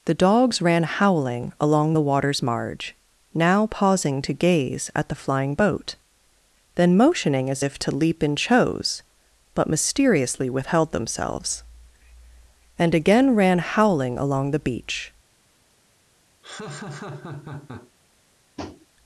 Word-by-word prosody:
The 165 - +1
dogs 225 +6 +3
ran 170 -1 +3
howling 150 -9 -1
along 150 +1 +2
the 155 -1 +2
water's 140 0 0
marge; 115 -1 -5 0.4
now 180 +6 +3
pausing 185 -10 0
to 150 - -4
gaze 160 -4 0
at 150 - -3
the 160 - -6
flying 135 +1 -3
boat, 210 - -1 0.8
then 175 +1 +4
motioning 160 - +3
as 135 +1 -4
if 140 0 -4
to - - -3
leap 160 +3 -1
in 145 -1 0
chose, 245 +11 +1 0.5
but - - -1
mysteriously 140 - +1
withheld 145 +5 -1
themselves; 60 - -5 1.1
and 170 0 +1
again 220 - +4
ran 185 -3 +4
howling 160 - +1
along 140 +1 -2
the 155 - -1
beach. 130 -5 -6
155 Hz, 110 wpm, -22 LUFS, 135-185 Hz, 1.1 s, then